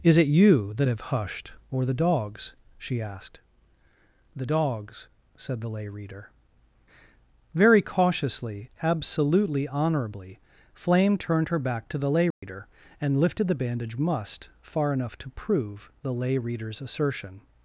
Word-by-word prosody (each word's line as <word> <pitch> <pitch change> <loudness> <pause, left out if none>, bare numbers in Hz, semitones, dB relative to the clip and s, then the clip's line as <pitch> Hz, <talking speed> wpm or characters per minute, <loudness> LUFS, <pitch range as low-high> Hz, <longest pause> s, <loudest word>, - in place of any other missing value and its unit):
"Is 165 -2 +8
it 170 - +8
you 150 - +6
that 140 +2 +2
have 120 -4 -3
hushed? - - -4 0.2
Or 130 -1 0
the 130 +1 0
dogs?" 130 - -1 0.2
she 120 -3 -4
asked. 100 -3 -11 1.0
"The 130 -1 -6
dogs," 125 -8 -2 0.3
said 125 -4 -5
the 115 - -6
Lay 105 -1 -7
Reader. 100 -1 -13 1.2
Very 210 +4 +8
cautiously, 125 - -1
absolutely 155 -1 +1
honorably, 125 - -3 0.3
Flame 190 +3 +3
turned 160 -2 0
her 170 -1 0
back 125 -4 -4
to 150 - -4
the 140 0 -1
Lay 170 +3 +4
Reader, 100 - -9 0.3
and 140 0 +1
lifted 185 +3 +2
the 185 - +1
bandage 120 -3 -4
must 145 - -2
far 150 -2 -2
enough 125 -4 -4
to 130 - -11
prove 125 - -3
the 135 -3 -4
Lay 125 +2 -1
Reader's 115 -2 -6
assertion. 125 -8 -3
135 Hz, 145 wpm, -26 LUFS, 110-160 Hz, 1.2 s, Is